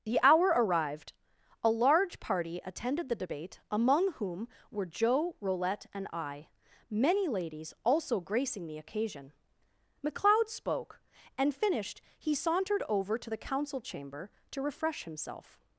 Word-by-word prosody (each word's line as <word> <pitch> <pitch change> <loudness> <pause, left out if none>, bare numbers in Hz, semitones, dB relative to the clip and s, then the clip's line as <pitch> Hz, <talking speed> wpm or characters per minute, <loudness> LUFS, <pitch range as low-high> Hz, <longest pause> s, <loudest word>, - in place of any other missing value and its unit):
The 225 +2 +2
hour 315 +7 +9
arrived, 165 - +2 0.5
a 225 - +6
large 290 - +4
party 175 -3 -2
attended 250 - -3
the 235 -6 -2
debate, 175 -1 -7
among 275 - +4
whom 205 -2 -5 0.2
were 205 -2 -3
Joe 250 - +1
Rolette 190 0 -1
and 200 0 -6
I, 145 -2 -6 0.4
many 330 - +3
ladies 160 - -4
also 255 - +3
gracing 210 -2 -2
the 155 -1 -8
occasion. 155 -6 -5 0.7
McLeod 415 +9 +4
spoke, 485 +2 -4 0.4
and 275 +1 +3
finished, 410 +3 -1 0.2
he 305 -2 0
sauntered 370 +7 +1
over 205 +2 +1
to 235 -1 -10
the 220 - -3
council 275 +4 -3
chamber 145 - -9 0.2
to 275 - -5
refresh 295 +2 -2
himself. 155 -2 -9
225 Hz, 135 wpm, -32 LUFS, 180-295 Hz, 0.7 s, hour